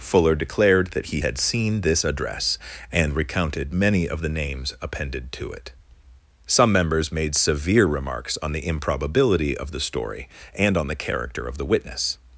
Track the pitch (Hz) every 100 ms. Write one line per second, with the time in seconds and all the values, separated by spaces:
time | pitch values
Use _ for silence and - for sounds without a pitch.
0 | - 95 80 78 73 - 104 92 90 -
1 | - 71 71 60 - 120 110 110 85 80
2 | 78 71 58 50 - - - - - 85
3 | 76 73 78 95 82 76 71 90 101 98
4 | 85 80 78 80 71 65 65 - - -
5 | 71 65 62 - - - - - - -
6 | - - _ _ - - 117 98 82 80
7 | 78 80 78 76 - 73 76 113 90 71
8 | 67 62 - - 76 78 82 78 76 69
9 | 73 82 131 87 73 - 67 60 - 65
10 | 55 52 60 - - - 101 90 71 78
11 | - 65 62 - 60 62 71 107 - -
12 | - - -